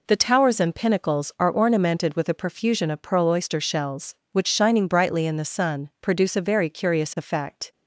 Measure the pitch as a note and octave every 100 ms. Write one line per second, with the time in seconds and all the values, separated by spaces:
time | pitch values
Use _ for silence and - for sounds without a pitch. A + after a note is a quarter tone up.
0 | - G#3 - B3+ C4+ A3 E3+ - A3+ G3+
1 | - D3 D3 - F3+ F#3 A#3 A3+ F3 E3+
2 | E3 E3 E3 E3 F3+ - A3+ A#3 E3 D3+
3 | - F#3 E3+ F3 - D#3 - D#3+ C#3+ C#3
4 | - - _ F#3+ F#3 - G#3+ A3+ F#3 F3
5 | F#3 E3 D#3+ D#3 D#3 - E3+ C#3+ C#3+ _
6 | - F3+ F#3+ G#3 F3 G#3+ D#3+ - F#3 D#3+
7 | D3+ - - D#3 C#3 _ - _